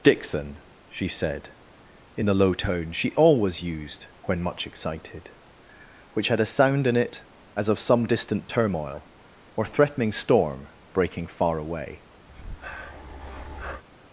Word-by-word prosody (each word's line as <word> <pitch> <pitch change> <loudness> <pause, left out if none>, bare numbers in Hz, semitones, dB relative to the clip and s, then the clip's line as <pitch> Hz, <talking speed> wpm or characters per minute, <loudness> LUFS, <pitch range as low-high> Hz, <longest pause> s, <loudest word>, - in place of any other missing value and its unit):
"Dixon," 70 -1 +2 0.3
she - - -6
said, - - -2 0.6
in 110 - -3
the 100 -2 +2
low 95 -1 +4
tone 90 -3 -4
she - - -1
always 115 - +4
used 80 -4 -7 0.2
when 90 -2 -2
much 90 0 -4
excited, - - -7 0.8
which 110 - 0
had 115 -2 +1
a 110 - +3
sound 135 +3 +6
in 120 -1 +2
it 120 0 -1 0.3
as 105 +1 -1
of 105 -2 +1
some 120 -2 +4
distant 110 -3 0
turmoil, 80 - -3 0.5
or - - -2
threatening 145 -7 +1
storm 70 -7 +2 0.2
breaking 85 -2 -2
far 80 -2 -2
away. 80 +1 -10
100 Hz, 125 wpm, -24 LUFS, 80-115 Hz, 0.8 s, sound